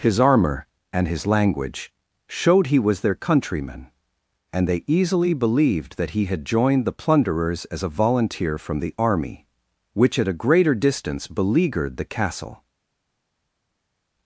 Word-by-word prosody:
His 115 -1 +2
armor, 115 - +4 0.3
and 90 -1 0
his 80 +3 -5
language, 100 - 0 0.4
showed 185 +1 +3
he 140 +1 +4
was 105 -5 0
their 105 - +1
countryman; 75 - -2 0.6
and 90 0 0
they 90 -1 -2
easily 175 +1 +2
believed 115 - 0
that - - -3
he 105 -1 -1
had 95 -5 -5
joined 125 - +2
the - - -4
plunderers 85 - +1
as - - -9
a 95 - -2
volunteer 110 -4 0
from 75 -1 -6
the - - -6
army, 110 -10 -2 0.5
which 125 +5 +3
at - - +1
a 90 -4 -4
greater 155 +4 +4
distance 110 - -2
beleaguered 95 - -1
the - - -5
castle. - - -6
105 Hz, 145 wpm, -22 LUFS, 85-135 Hz, 0.6 s, armor